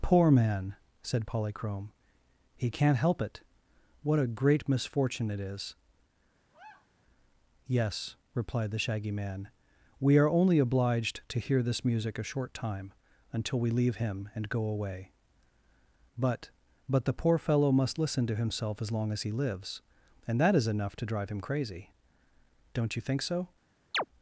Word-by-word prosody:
"Poor 175 Hz, -4 st, +7 dB
man," 105 Hz, -6 st, +4 dB, 0.3 s
said 115 Hz, -4 st, -2 dB
Polychrome; 105 Hz, -2 st, -5 dB, 0.6 s
"he 120 Hz, -, -1 dB
can't 145 Hz, +3 st, +4 dB
help 165 Hz, 0 st, +2 dB
it. 105 Hz, -, -7 dB, 0.6 s
What 150 Hz, 0 st, +3 dB
a 135 Hz, -4 st, +2 dB
great 140 Hz, +7 st, +3 dB
misfortune 125 Hz, -3 st, 0 dB
it 100 Hz, -1 st, -5 dB
is!" 100 Hz, 0 st, -7 dB, 1.9 s
"Yes," 120 Hz, -7 st, -1 dB, 0.2 s
replied 110 Hz, -1 st, -2 dB
the 110 Hz, -, -4 dB
shaggy 110 Hz, -1 st, -2 dB
man; 100 Hz, -1 st, -6 dB, 0.5 s
"we 140 Hz, +2 st, +7 dB
are 145 Hz, +1 st, +7 dB
only 170 Hz, +1 st, +5 dB
obliged 120 Hz, -4 st, +2 dB
to 120 Hz, -, -1 dB
hear 130 Hz, +4 st, +2 dB
this 120 Hz, 0 st, -2 dB
music 115 Hz, -3 st, 0 dB
a 110 Hz, -, -3 dB
short 135 Hz, -2 st, -5 dB
time, 100 Hz, -5 st, -7 dB, 0.4 s
until 115 Hz, +2 st, -2 dB
we 120 Hz, 0 st, +1 dB
leave 125 Hz, 0 st, +2 dB
him 100 Hz, -3 st, -4 dB
and 110 Hz, -1 st, -5 dB
go 115 Hz, -1 st, -1 dB
away; 100 Hz, -3 st, -5 dB, 1.1 s
but 125 Hz, -2 st, -1 dB, 0.4 s
but 135 Hz, -2 st, +2 dB
the 130 Hz, -, +1 dB
poor 165 Hz, +3 st, +3 dB
fellow 145 Hz, -2 st, +4 dB
must 130 Hz, +1 st, +3 dB
listen 140 Hz, -6 st, +1 dB
to 115 Hz, -, -1 dB
himself 110 Hz, -1 st, -2 dB
as 110 Hz, -, -4 dB
long 110 Hz, -1 st, -1 dB
as 105 Hz, -, -2 dB
he 105 Hz, -, -4 dB
lives, 105 Hz, -5 st, -4 dB, 0.4 s
and 115 Hz, +1 st, 0 dB
that 175 Hz, +4 st, +6 dB
is 135 Hz, -8 st, +4 dB
enough 105 Hz, -2 st, -2 dB
to 120 Hz, -, -5 dB
drive 105 Hz, -2 st, -4 dB
him 105 Hz, -1 st, -5 dB
crazy. 100 Hz, -, -5 dB, 0.8 s
Don't 115 Hz, -2 st, -2 dB
you 115 Hz, -, -4 dB
think 135 Hz, 0 st, -1 dB
so?" 175 Hz, +1 st, -2 dB
115 Hz, 155 wpm, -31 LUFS, 105-135 Hz, 1.9 s, Poor